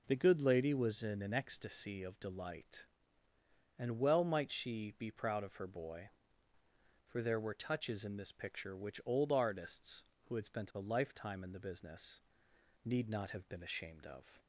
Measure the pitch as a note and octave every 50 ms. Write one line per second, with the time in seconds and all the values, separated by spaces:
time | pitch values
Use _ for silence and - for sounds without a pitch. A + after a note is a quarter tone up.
0 | _ - C#3 C3 - F#3 F3+ D3+ C#3 C3+ B2+ B2+ C3 D3 C#3+ C3 A#2+ A2+ G#2+ -
1 | A2+ G#2+ G#2 G2+ G2+ G2+ A2 C3 - - - - - G#2 - - - G#2 G2+ F#2+
2 | F#2 F#2 F#2+ _ - G2 F#2 F#2 F2+ F2+ E2+ D2+ - _ - - - _ _ _
3 | _ _ _ _ _ _ _ _ _ _ _ _ _ _ _ - B2 A#2+ A2+ A2+
4 | C3 C#3+ D#3 E3+ F3 F3 D#3+ D3+ C#3+ - - - - B2+ A#2 A2 G#2+ G#2 G2+ _
5 | A2 A2 - - - A2+ G#2+ G#2+ G2+ F#2+ - - F#2+ F#2 F#2+ F2 D#2+ D#2+ D#2+ E2+
6 | F#2+ G#2+ _ _ _ _ _ _ _ _ _ _ _ _ _ _ _ _ _ _
7 | _ _ - B2 A2+ A#2 A2+ A2 A2 A2 G2+ - - - D#3 D#3 - - A2+ G2+
8 | G#2+ G2+ G2+ G2+ G2 - - - - G2+ - - - G2 F#2+ F#2+ G2+ G#2 - -
9 | - B2 B2 C3+ D3 C#3+ D3 C3 B2 A2+ G2 F#2+ E2+ - - - - - - -
10 | - _ _ _ _ - B2 A2+ G#2 - - A#2 G#2 - - G2+ G2 G#2 A2+ B2+
11 | C#3 - - - - G#2 G2 F#2+ F#2+ F2+ F#2 F#2 G2 G2 F2+ - - D#2+ D#2+ -
12 | - - - - _ _ _ _ _ _ - _ _ _ _ _ _ A2+ B2 B2+
13 | A#2 A2 G#2+ G#2 G2 - - G2 - _ G2 F2 F2 - - - E2+ E2 D#2+ D#2
14 | - D#2+ C2+ B1+ - - - - _